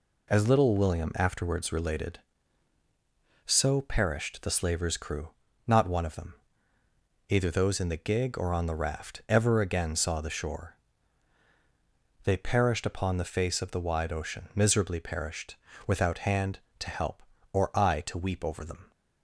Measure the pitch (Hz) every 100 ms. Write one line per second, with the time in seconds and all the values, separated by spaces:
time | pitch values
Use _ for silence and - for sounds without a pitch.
0 | _ _ _ 104 104 135 135 101 98 85
1 | 78 - 92 - 87 82 - 80 82 78
2 | 78 - _ _ _ _ _ _ _ _
3 | _ _ _ _ - - 135 139 - -
4 | 95 73 - - 82 - 87 85 87 -
5 | - 73 80 _ _ _ - 113 92 87
6 | 82 - 82 - _ _ _ _ _ _
7 | _ _ _ 98 87 92 95 98 87 80
8 | - 107 127 - 87 87 82 80 78 78
9 | - - - 110 117 113 95 90 82 78
10 | - 78 80 - 78 76 87 _ _ _
11 | _ _ _ _ _ _ _ _ _ _
12 | _ _ - - - 123 123 113 - -
13 | 95 92 87 - 90 - - 92 87 80
14 | 80 80 76 - 85 - 104 107 95 85
15 | - 82 78 - - - _ - - 98
16 | 90 85 - 98 95 98 _ _ - -
17 | 76 - - _ _ 98 95 104 98 78
18 | - 90 95 90 78 78 85 - - _
19 | _ _